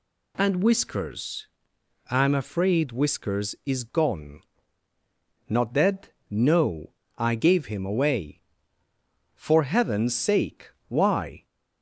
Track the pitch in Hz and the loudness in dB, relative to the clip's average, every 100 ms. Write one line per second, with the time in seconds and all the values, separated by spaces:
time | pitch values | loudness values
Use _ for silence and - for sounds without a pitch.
0 | _ _ _ - 202 180 214 226 - 101 | _ _ _ -2 0 2 2 2 -2 -4
1 | 78 60 - - - _ _ _ _ _ | -6 -8 -12 -12 -16 _ _ _ _ _
2 | - 127 139 143 131 - 190 170 143 117 | -4 0 2 0 -2 -2 2 2 -2 -2
3 | 143 - - 101 101 - - 131 120 165 | -2 -2 -4 -2 -4 -8 -6 -6 -4 -2
4 | 151 85 73 73 _ _ _ _ _ _ | 0 -2 -10 -18 _ _ _ _ _ _
5 | _ _ _ _ _ 113 117 131 185 196 | _ _ _ _ _ -2 0 2 2 0
6 | - _ _ 104 127 170 123 80 - _ | -14 _ _ 0 2 4 2 -4 -12 _
7 | _ - 117 117 147 185 - 104 95 110 | _ -4 -2 2 4 2 0 -6 -4 0
8 | 147 120 76 - _ _ _ _ _ _ | 0 -2 -6 -16 _ _ _ _ _ _
9 | _ _ _ _ - 160 139 202 190 104 | _ _ _ _ 2 2 4 0 0 0
10 | 120 - - 202 92 _ - _ _ 127 | 0 0 0 0 0 _ -20 _ _ 0
11 | 202 147 76 - _ _ _ _ | 2 0 -4 -12 _ _ _ _